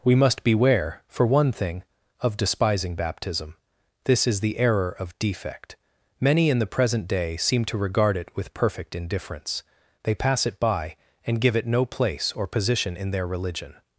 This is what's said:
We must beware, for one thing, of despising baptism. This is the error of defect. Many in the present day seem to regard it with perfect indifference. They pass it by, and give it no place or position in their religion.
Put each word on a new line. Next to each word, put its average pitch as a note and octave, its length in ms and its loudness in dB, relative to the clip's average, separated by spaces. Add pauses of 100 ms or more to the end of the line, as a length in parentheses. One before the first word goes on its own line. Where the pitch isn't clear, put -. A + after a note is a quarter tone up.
We B2 120 6
must C3 280 4
beware, A2 640 2
for - 200 0
one C#3 240 4
thing, F#2 320 -4 (380)
of G#2+ 160 -2
despising G2+ 580 0
baptism. E2 600 -6 (500)
This B2+ 220 4
is G#2 120 0
the G#2+ 180 -2
error G#2 400 2
of F2+ 220 -8
defect. - 560 -6 (460)
Many D#3 280 4
in B2+ 100 4
the A2+ 140 -2
present A2+ 320 0
day F2 300 -2
seem A#2 300 0
to A2+ 120 -4
regard G2+ 380 2
it F2 180 -6
with - 200 -6
perfect - 420 -2
indifference. E2+ 680 -6 (420)
They A2 120 0
pass C3 300 0
it G#2+ 140 -4
by, F2 360 -2 (320)
and A#2 140 -2
give A#2 160 2
it A2+ 100 -2
no A#2+ 180 2
place - 480 -4
or G2+ 140 -4
position G2+ 480 -2
in G2 160 -4
their F#2 160 -2
religion. F2+ 520 -6 (200)